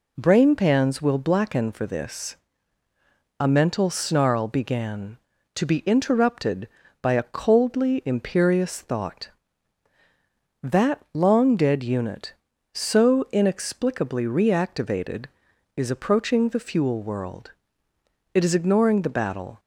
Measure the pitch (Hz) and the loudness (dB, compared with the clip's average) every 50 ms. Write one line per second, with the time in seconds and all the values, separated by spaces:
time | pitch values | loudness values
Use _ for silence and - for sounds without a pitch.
0 | _ _ _ - 120 170 190 226 269 285 294 - 202 160 139 135 135 135 131 - | _ _ _ -2 2 4 6 6 6 6 4 4 2 2 4 4 2 2 0 0
1 | 147 147 139 135 135 160 175 196 214 - - 127 113 110 - - 110 104 95 80 | -2 -2 -2 0 0 0 0 0 0 -2 -2 -2 -2 -2 -4 -6 -8 -6 -6 -8
2 | 71 - - - - - - _ _ _ _ _ _ _ _ _ _ _ _ _ | -8 -8 -10 -12 -12 -12 -14 _ _ _ _ _ _ _ _ _ _ _ _ _
3 | _ _ _ _ _ _ _ _ 139 139 139 143 156 170 - - 196 180 - - | _ _ _ _ _ _ _ _ 0 2 4 4 2 2 0 0 -2 -2 -2 -6
4 | - - 165 147 139 131 120 113 110 107 - 135 120 - 127 120 113 110 107 104 | -4 -2 0 2 2 2 2 0 -2 -2 -4 -4 -4 -2 -4 -4 -4 -6 -8 -8
5 | 101 101 113 _ _ _ _ _ _ _ _ - 170 143 165 151 _ 190 220 262 | -10 -12 -14 _ _ _ _ _ _ _ _ -8 -2 -2 -2 -2 _ 0 0 0
6 | - - 262 226 233 240 - - - 110 92 92 107 - _ _ _ _ _ _ | 2 0 0 2 2 0 -2 -4 -4 -4 -4 -4 -10 -14 _ _ _ _ _ _
7 | - 127 127 123 - _ - - - - 220 233 247 247 - 254 262 262 262 254 | -2 0 0 0 -2 _ -12 -4 2 4 4 4 4 0 -2 -2 -2 0 -2 -2
8 | _ 135 127 120 - - - 180 175 180 180 180 185 175 - - - - 123 110 | _ -4 -4 -4 -6 -2 0 2 2 2 2 0 -2 -4 -8 -16 -8 -8 -6 -6
9 | 98 85 - _ - - _ _ _ _ _ _ _ _ _ _ _ _ _ _ | -6 -8 -10 _ -20 -20 _ _ _ _ _ _ _ _ _ _ _ _ _ _
10 | _ _ _ _ _ _ _ _ _ _ _ _ - 131 120 185 226 277 294 - | _ _ _ _ _ _ _ _ _ _ _ _ -6 0 2 2 2 2 -2 -4
11 | _ _ - 151 175 190 214 226 254 269 247 175 156 139 143 139 123 117 127 127 | _ _ -4 2 4 4 4 6 4 4 2 4 2 2 2 0 -2 -2 -2 -2
12 | 117 110 95 - - - _ _ _ _ _ _ _ _ _ - - - - 214 | -2 -4 -6 -10 -14 -20 _ _ _ _ _ _ _ _ _ -10 -8 0 2 4
13 | 226 247 262 262 - _ - 208 202 196 180 - - - - _ 247 254 254 - | 4 6 4 2 -2 _ 0 2 2 2 0 -2 -10 -12 -8 _ -4 -4 -2 -2
14 | 151 127 135 123 120 117 117 160 208 226 190 170 180 - _ - 120 - 104 92 | -6 -4 -2 -4 -2 -2 0 2 2 2 2 0 -2 -2 _ -8 -4 -4 -4 -4
15 | 90 - - 110 127 - _ _ _ _ _ _ _ _ _ - 131 117 127 - | -4 -6 -10 -12 -12 -14 _ _ _ _ _ _ _ _ _ -6 -4 -4 -6 -6
16 | - - 202 220 - - 247 226 233 233 - 233 - - - 175 143 131 120 110 | -2 0 0 0 0 0 0 0 0 -2 -4 -6 -8 -4 -2 -2 0 0 -2 -4
17 | 101 107 104 101 95 90 92 - - - _ _ _ _ _ _ _ _ _ _ | -6 -6 -6 -6 -6 -8 -10 -14 -20 -20 _ _ _ _ _ _ _ _ _ _
18 | _ _ _ _ _ _ _ 190 175 175 170 175 165 185 196 214 226 226 214 202 | _ _ _ _ _ _ _ 0 0 2 0 0 0 2 2 4 4 4 2 0
19 | 170 147 127 123 110 98 95 95 92 95 101 _ _ | -2 -2 -2 -2 -4 -2 -4 -8 -10 -12 -14 _ _